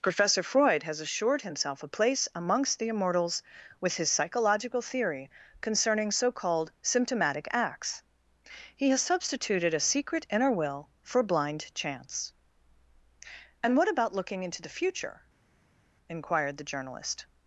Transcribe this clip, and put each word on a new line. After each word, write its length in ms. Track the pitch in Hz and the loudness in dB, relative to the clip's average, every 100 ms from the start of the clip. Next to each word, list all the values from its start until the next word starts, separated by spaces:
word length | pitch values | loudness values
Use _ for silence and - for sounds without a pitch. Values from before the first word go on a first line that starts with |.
Professor 380 | 190 170 202 - | 0 2 2 2
Freud 400 | 175 262 285 156 | 2 4 6 4
has 180 | 160 156 | -2 -8
assured 440 | 156 - 214 285 | -6 -2 0 0
himself 400 | 202 147 143 139 | -2 -4 -4 -4
a 40 | 147 | -10
place 400 | - 220 269 - | 0 2 2 -2
amongst 460 | 175 170 226 277 - | -4 0 2 0 -2
the 80 | 226 | -2
immortals 560 | 220 185 175 170 - - - - - | 0 2 2 0 -2 -8 -20 -20 -4
with 180 | 185 - | -4 0
his 120 | 160 | 0
psychological 720 | - 156 247 214 208 247 247 | 0 0 2 2 2 0 -4
theory 480 | 226 262 208 135 135 - - - | -2 -2 -2 -4 -10 -20 -20 -8
concerning 480 | 226 214 226 214 214 | -2 2 2 2 0
so 220 | - 247 | 0 0
called 400 | - 180 165 160 _ | 0 0 0 -2 _
'symptomatic 680 | - 247 247 240 156 143 - | 0 0 2 2 2 0 -2
acts.' 500 | 240 190 - - - _ _ _ _ - - - | 0 0 -4 -8 -8 _ _ _ _ -20 -18 -18
He 140 | _ 277 | _ 2
has 120 | 262 | 4
substituted 760 | - 359 - 277 - 190 170 | 2 0 0 -4 0 2 2
a 40 | 156 | 2
'secret 460 | - 285 - 330 - | 2 0 -2 -6 -2
inner 200 | 208 269 | 2 4
will' 380 | 202 147 139 - _ | 2 0 -2 -10 _
for 180 | - 247 | 0 0
'blind 500 | 214 165 147 151 - | 4 2 2 -2 -6
chance.'" 580 | - 156 135 135 - - _ _ _ _ - _ - _ _ - - - _ | -6 -4 -6 -8 -8 -8 _ _ _ _ -20 _ -20 _ _ -20 -20 -20 _
"And 160 | 233 254 | 4 4
what 120 | 381 | 4
about 260 | 302 226 | 4 0
looking 260 | 190 185 190 | 0 -4 -6
into 220 | 185 - | -6 -8
the 100 | 151 | -10
future?" 480 | - 370 - - - _ _ _ _ _ _ _ _ _ | -2 -2 -2 -8 -10 _ _ _ _ _ _ _ _ _
inquired 480 | 165 147 165 143 143 | -10 0 0 0 -4
the 100 | 143 | -8
journalist. 560 | 139 131 123 - - - _ | -6 -8 -10 -8 -10 -12 _